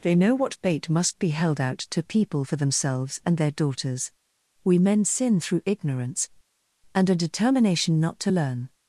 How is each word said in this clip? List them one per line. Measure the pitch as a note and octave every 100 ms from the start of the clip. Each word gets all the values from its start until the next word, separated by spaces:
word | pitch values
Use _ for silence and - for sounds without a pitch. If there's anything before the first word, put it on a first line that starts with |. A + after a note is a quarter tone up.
"They | F3
know | F3 G3
what | C4 C4+ -
bait | F#3+ D3+ -
must | D#3+ F3+ -
be | F3
held | D3+ F3 C#3+
out | C3 - -
to | -
people | - A3 G3+ D3
for | C3+
themselves | D3 C#3 - C#3+ C3 C3 -
and | - E3
their | D3+
daughters. | D3 D3 B2+ C3+ B2+ - _ _ _ _ _
We | F#3+ F3+
men | F#3+ G#3
sin | G3 - B3+ F#3+
through | - E3+
ignorance, | - G#3 D3+ C3 B2 - - - _ _ _ _ _ F#3+
and | F#3+
a | F3
determination | E3+ - A#3 C4+ G#3+ E3 - D#3+
not | E3 -
to | G3
learn. | F#3 C#3 B2 B2+ _